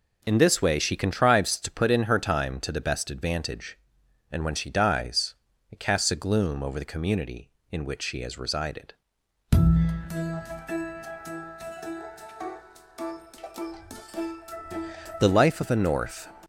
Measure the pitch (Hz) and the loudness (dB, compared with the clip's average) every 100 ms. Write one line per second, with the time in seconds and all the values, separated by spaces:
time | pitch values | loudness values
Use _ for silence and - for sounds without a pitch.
0 | _ _ - 110 170 - 90 78 - 92 | _ _ 2 6 6 6 4 4 0 0
1 | 98 - 123 117 87 - - - 113 120 | -2 4 6 6 4 -4 -6 0 4 4
2 | 110 110 - 78 67 67 - 78 73 73 | 4 2 4 0 0 -4 -4 -2 -2 -2
3 | - 69 85 85 80 58 - - _ _ | -4 -4 -2 -2 -2 -8 -10 -16 _ _
4 | _ _ _ 80 80 78 - 98 104 67 | _ _ _ -2 -2 -2 -2 2 4 2
5 | 62 - - - _ _ _ - - 101 | 0 -4 -4 -8 _ _ _ -6 0 2
6 | - 80 95 107 92 71 69 69 71 80 | 2 0 2 2 2 0 -4 -4 -6 -4
7 | 85 104 73 60 - _ _ 82 69 67 | 0 0 -2 -10 -14 _ _ -6 -6 -6
8 | - 67 60 - 64 76 76 - - - | -6 -6 -8 -6 -4 -2 -4 -6 -14 -20
9 | _ _ _ _ _ - - - - - | _ _ _ _ _ 8 8 8 4 0
10 | - - - - - - - 330 330 - | -6 -6 -4 -6 -8 -10 -4 -4 -4 -10
11 | - - - 330 - - - - - 330 | -12 -12 -10 -10 -12 -12 -12 -12 -10 -10
12 | 339 - - - 370 370 - - - - | -12 -16 -18 -10 -10 -10 -18 -20 -20 -10
13 | 330 330 - - - - 330 339 - - | -8 -8 -16 -16 -14 -8 -8 -10 -14 -16
14 | - 330 330 330 - - - - - - | -10 -6 -6 -8 -12 -12 -10 -8 -8 -12
15 | - - 104 98 151 - - 117 90 69 | -12 0 2 4 4 0 -2 0 2 0
16 | 60 - - - | -4 -10 -16 -18